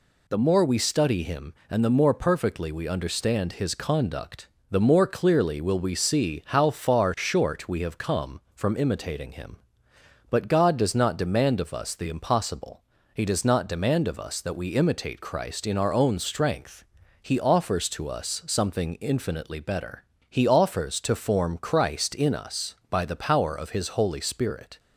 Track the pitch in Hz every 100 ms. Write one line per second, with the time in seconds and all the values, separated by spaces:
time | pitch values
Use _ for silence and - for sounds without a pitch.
0 | _ _ _ 104 139 190 165 117 - -
1 | 147 98 80 78 71 - _ 107 117 127
2 | 147 123 175 180 113 - 82 78 80 95
3 | 87 - 110 113 87 - 95 - - 151
4 | 104 71 57 - - _ _ 98 113 165
5 | 190 - 180 160 85 73 85 95 92 90
6 | - 151 95 76 - 135 151 - - 123
7 | 95 90 - 185 92 73 - 87 85 -
8 | - 123 65 67 _ - 104 110 143 95
9 | - 73 71 - - - _ _ _ _
10 | - _ _ 117 - 156 175 143 104 120
11 | 120 82 90 107 135 110 82 60 - -
12 | 82 80 - 120 - 71 - - _ _
13 | _ - 104 95 123 123 87 87 104 160
14 | 117 - - - - 85 90 101 170 -
15 | 78 - - 67 62 - 107 98 98 104
16 | 147 185 - - 147 78 - - _ _
17 | _ _ - 131 131 175 - 92 - -
18 | 76 62 - - - - 101 92 82 -
19 | 127 135 - 80 - 78 78 92 - -
20 | _ _ _ - 120 135 185 95 69 -
21 | - 101 - 98 85 85 - 160 95 73
22 | - - 143 78 - - - - _ 95
23 | 82 85 - 147 85 - 80 101 87 -
24 | 104 71 - - 117 62 - - _